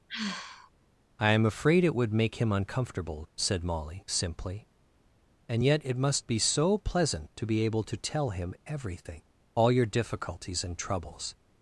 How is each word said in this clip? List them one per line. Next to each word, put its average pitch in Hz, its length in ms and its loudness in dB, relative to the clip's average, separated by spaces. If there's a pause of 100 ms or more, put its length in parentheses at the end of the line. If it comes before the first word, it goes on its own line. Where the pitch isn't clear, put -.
(1160)
"I 107 120 6
am 110 160 6
afraid 160 380 4
it 165 100 2
would 117 180 0
make 110 240 2
him 113 160 2
uncomfortable," 95 840 -2
said 90 260 0
Molly, 85 460 -6
simply. - 580 -4 (840)
"And 117 160 2
yet 147 220 4
it 127 100 -2
must 135 300 0
be 113 140 0
so 185 400 2
pleasant 104 580 0
to - 80 -4
be 110 200 2
able 110 180 2
to - 140 -6
tell 147 340 -2
him 90 240 -4 (100)
everything 98 560 -8 (340)
all 117 160 6
your 123 140 4
difficulties 98 760 -4
and 87 140 -6
troubles." - 580 -6 (260)